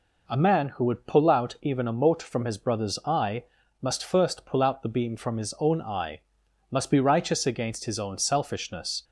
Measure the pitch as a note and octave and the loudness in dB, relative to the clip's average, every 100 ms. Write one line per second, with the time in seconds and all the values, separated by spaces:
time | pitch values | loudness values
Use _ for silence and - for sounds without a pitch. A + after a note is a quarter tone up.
0 | _ _ _ A#2+ F#3+ F#3 C#3 - B2 A#2 | _ _ _ 2 4 4 0 0 0 0
1 | - D3+ D#3+ C#3 A#2+ - D3+ C3 A#2+ A2+ | 4 6 6 4 0 -4 -2 0 -2 2
2 | D3 E3 - B2+ A#2 G2+ - A2 G#2+ - | 2 2 -4 -4 -4 -4 -2 0 -2 -4
3 | - D#3 G#2+ A2+ - _ _ _ B2+ - | -2 -2 -2 -4 -10 _ _ _ -6 -6
4 | - F#3 F3 - - C3 C3 C3 A#2+ B2 | 0 2 2 -2 -4 0 0 0 -4 -2
5 | A#2+ A2+ B2 A2+ G#2+ - D3+ D#3+ G#2+ G2 | -2 -4 -4 -4 -6 -2 0 0 -4 -6
6 | E2 D#2 _ _ _ _ _ A#2 - C#3+ | -6 -10 _ _ _ _ _ -4 2 4
7 | C3 D#3+ E3+ D#3+ C3+ A#2 A2+ A2 - G#2+ | 6 2 2 -2 -2 -2 -6 -6 -6 -6
8 | G2+ F#2+ - C#3+ - G2+ - F2 - - | -6 -4 -2 -2 -2 -8 -8 -8 -8 -8
9 | _ | _